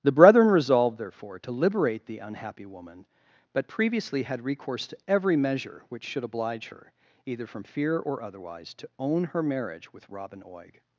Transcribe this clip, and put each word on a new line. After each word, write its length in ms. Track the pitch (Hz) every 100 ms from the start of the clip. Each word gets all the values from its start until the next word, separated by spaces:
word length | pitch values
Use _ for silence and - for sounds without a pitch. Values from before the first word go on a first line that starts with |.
The 80 | 139
brethren 360 | 135 180 233 220
resolved, 500 | 185 135 123 120 113
therefore, 400 | 101 - 104 92
to 140 | -
liberate 560 | 123 175 208 139 110 -
the 120 | 110
unhappy 460 | 104 104 110 101
woman, 400 | 101 95 85 87 - _ _ _ _
but 140 | 135 -
previously 560 | - 220 233 - 139
had 220 | 123 127
recourse 420 | 123 139 - 120 -
to 100 | - -
every 280 | 196 190
measure 480 | 156 139 135 - - _
which 160 | 117
should 180 | - 143
oblige 460 | 120 113 113 117 -
her, 240 | - - _ _ _
either 220 | - 117 113
from 160 | 107
fear 340 | 98 - 147 165
or 240 | - 139
otherwise, 520 | 110 95 87 85 85
to 140 | - - -
own 260 | 135 165
her 160 | 175 170
marriage 520 | 156 135 107 82 -
with 160 | 95 -
Robin 340 | 98 98 98
Oig. 360 | 90 87 87 _ _